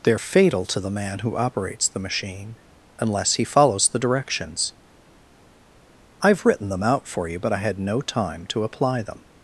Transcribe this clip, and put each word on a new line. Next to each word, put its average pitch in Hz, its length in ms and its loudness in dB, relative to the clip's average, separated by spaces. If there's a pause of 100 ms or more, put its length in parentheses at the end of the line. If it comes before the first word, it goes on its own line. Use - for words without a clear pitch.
They're 110 160 4
fatal 143 480 4
to - 140 -2
the 95 100 -4
man 101 300 -4
who 113 160 -2
operates 104 520 -2
the - 120 -4
machine, 98 580 -8 (420)
unless 101 340 0
he 120 100 0
follows 123 460 4
the 120 100 -2
directions. 123 720 -4 (1500)
I've 202 220 6
written 190 240 2
them 95 160 -2
out 127 240 2
for 85 220 -4
you, 87 100 -6
but 110 140 0
I 98 40 -2
had 98 200 -2
no 101 240 -2
time 85 460 -4
to 107 160 -2
apply 127 400 -2
them." - 220 -14 (180)